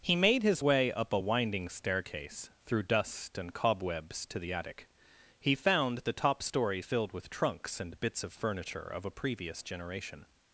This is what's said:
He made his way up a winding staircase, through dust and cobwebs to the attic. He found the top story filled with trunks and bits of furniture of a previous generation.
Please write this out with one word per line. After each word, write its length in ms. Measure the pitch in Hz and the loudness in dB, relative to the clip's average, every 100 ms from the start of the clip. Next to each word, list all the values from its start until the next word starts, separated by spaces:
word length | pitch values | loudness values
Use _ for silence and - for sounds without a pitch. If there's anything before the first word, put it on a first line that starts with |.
He 120 | - | 2
made 260 | 175 190 262 | 4 6 6
his 220 | 214 175 | 4 4
way 320 | 143 135 127 | 6 6 4
up 200 | - 113 | 2 0
a 60 | 101 | 0
winding 520 | 95 117 113 101 87 | 2 2 2 -2 -4
staircase, 800 | - 98 95 - 76 73 - - _ | -4 -2 -2 -2 -10 -10 -12 -14 _
through 200 | - 110 | -2 -2
dust 540 | 95 110 - - - - | 2 2 2 -8 -10 -8
and 140 | 87 | -8
cobwebs 760 | - 117 101 92 82 78 - - | 0 2 2 0 -4 -6 -12 -8
to 100 | 104 | -6
the 160 | 87 | -4
attic. 340 | 101 - - - _ - - - _ | -4 -6 -12 -18 _ -20 -20 -20 _
He 160 | - 135 | 0 2
found 440 | 196 180 131 117 | 4 4 2 0
the 140 | - | -4
top 300 | - 143 135 | 0 2 2
story 400 | - 139 110 95 | -2 0 2 0
filled 320 | - 120 107 | 0 -2 0
with 160 | 113 - | -6 -10
trunks 500 | - - 90 - - | 0 0 0 -10 -8
and 200 | 90 - | -8 -4
bits 220 | 117 - | -4 -4
of 100 | 90 | -10
furniture 480 | - 113 95 85 80 | -4 -2 -2 -6 -8
of 240 | - 92 | -6 -6
a 60 | 95 | -6
previous 520 | - 135 120 87 82 | -4 -4 -4 -6 -8
generation. 600 | - 90 87 95 - 76 - _ _ | -10 -8 -6 -8 -8 -14 -18 _ _